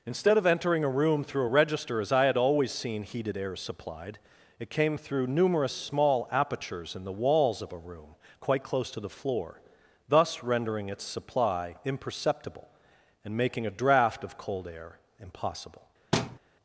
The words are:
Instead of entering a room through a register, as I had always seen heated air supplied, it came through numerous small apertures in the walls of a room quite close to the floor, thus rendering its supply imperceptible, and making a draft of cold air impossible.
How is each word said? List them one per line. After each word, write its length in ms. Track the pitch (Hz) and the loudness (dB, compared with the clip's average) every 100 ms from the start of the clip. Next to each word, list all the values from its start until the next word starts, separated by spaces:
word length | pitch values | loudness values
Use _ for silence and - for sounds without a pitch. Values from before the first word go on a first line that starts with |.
Instead 300 | - 127 202 | -8 2 4
of 120 | 214 180 | 6 4
entering 360 | 170 175 165 | 4 2 2
a 60 | 143 | 2
room 340 | 131 156 151 | 2 2 2
through 220 | 139 139 | 0 0
a 60 | 120 | 4
register, 500 | 135 156 151 - 113 | 4 4 0 -2 -2
as 120 | 107 | 2
I 120 | 131 | 4
had 140 | 135 127 | 4 4
always 340 | 127 147 123 | 4 4 0
seen 320 | - 123 107 | -2 -6 -6
heated 320 | 101 120 107 95 | -6 -4 -4 -4
air 200 | 98 90 | -6 -6
supplied, 640 | - 90 - 80 90 110 _ _ _ _ | -8 -10 -10 -10 -12 -14 _ _ _ _
it 120 | 117 | -6
came 260 | - 156 151 | 0 0 0
through 320 | - 135 127 | -4 -2 0
numerous 480 | 143 185 170 131 - | 2 2 2 0 -4
small 500 | - 143 147 127 - | -4 2 2 2 0
apertures 640 | 131 143 - - 90 80 95 | -2 0 -4 -8 -10 -10 -10
in 80 | |
the 80 | 95 | -8
walls 500 | 98 123 156 135 98 | -2 2 4 2 0
of 120 | 98 | -10
a 40 | 85 | -12
room 380 | 87 85 76 76 - - | -14 -16 -18 -20 -20 -8
quite 240 | - 135 | -2 -2
close 300 | - 131 120 | 0 -2 -2
to 80 | - | -8
the 100 | 101 | -10
floor, 500 | - 135 117 82 - - _ _ _ - | -6 -4 -4 -4 -14 -20 _ _ _ 4
thus 360 | 151 165 - | 4 4 -2
rendering 440 | 120 120 113 107 101 | -2 0 0 -4 -6
its 160 | 98 | -8
supply 680 | - - - 131 113 90 87 85 | -8 -10 -4 0 0 0 -6 -8
imperceptible, 840 | 135 135 131 - 156 - - - - _ _ _ _ _ | -8 -6 -8 -2 -2 -2 -8 -14 -20 _ _ _ _ _
and 120 | 107 110 | -6 -2
making 300 | 123 - 113 | 0 0 -6
a 60 | |
draft 520 | 92 131 135 117 - | 0 4 6 4 0
of 140 | 98 - | -12 -10
cold 300 | - 95 87 | -6 -6 -6
air 320 | 82 85 - _ _ | -12 -16 -18 _ _
impossible. 680 | 95 - 101 85 - - _ _ _ - - - _ _ | -18 -6 -6 -6 -14 -20 _ _ _ -2 -2 -12 _ _